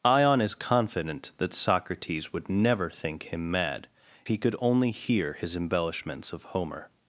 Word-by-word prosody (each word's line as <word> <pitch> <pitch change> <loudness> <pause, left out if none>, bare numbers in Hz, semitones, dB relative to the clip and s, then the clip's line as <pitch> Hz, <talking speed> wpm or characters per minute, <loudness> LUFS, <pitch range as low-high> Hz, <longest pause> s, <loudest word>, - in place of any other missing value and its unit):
Ion 135 +1 +7
is 105 - +1
confident 105 -10 0
that - - -2
Socrates 80 -2 0
would - - -6
never 100 -2 +3
think 80 -1 -7
him 85 0 -5
mad 90 0 -1 0.4
he 110 -2 0
could 115 -1 +1
only 125 0 +4
hear 105 -8 0
his 85 +3 -5
embellishments 85 -1 -2
of - - -10
Homer. - - -5
95 Hz, 150 wpm, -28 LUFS, 85-120 Hz, 0.4 s, Ion